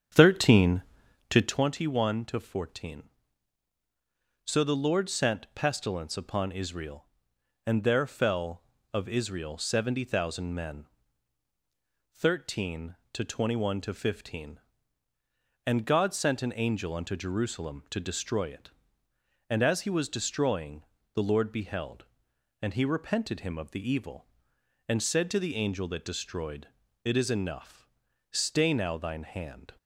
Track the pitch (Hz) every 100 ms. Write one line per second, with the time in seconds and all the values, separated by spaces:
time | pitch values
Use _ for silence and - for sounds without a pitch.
0 | _ - 170 190 - 107 90 90 - -
1 | _ _ _ 120 - - 139 139 160 127
2 | 110 110 117 117 - 120 110 - 85 73
3 | - _ _ _ _ _ _ _ _ _
4 | _ _ _ _ - 151 143 139 147 180
5 | 185 - 123 104 - - 147 - 107 90
6 | 82 - 90 101 95 92 92 87 78 71
7 | _ _ _ _ _ _ - 113 113 123
8 | 143 - 117 90 85 85 _ _ _ 107
9 | 92 120 107 92 78 78 - 113 113 127
10 | 127 101 85 82 90 87 82 73 73 _
11 | _ _ _ _ _ _ _ _ _ _
12 | _ _ 160 175 - - 92 82 82 -
13 | _ - 110 - 113 117 104 98 101 95
14 | 110 101 - 82 76 76 _ _ _ _
15 | _ _ _ _ _ _ - 120 113 151
16 | 190 - 151 127 123 113 117 107 92 82
17 | 82 90 92 95 117 - 80 71 - 104
18 | 87 - - 110 82 69 - _ _ _
19 | _ _ _ _ _ 113 123 180 208 175
20 | 135 120 - - 143 95 76 76 _ _
21 | _ - 101 107 110 110 98 95 69 58
22 | - _ _ _ _ _ 107 98 135 160
23 | - 220 220 101 92 80 76 98 117 135
24 | 104 64 _ _ _ _ _ _ - 113
25 | - 160 175 202 180 110 104 95 90 85
26 | - 85 - 90 78 73 - _ _ _
27 | 117 123 123 110 92 76 - - _ _
28 | _ _ _ - - - 160 139 90 82
29 | 82 80 78 95 80 64 - -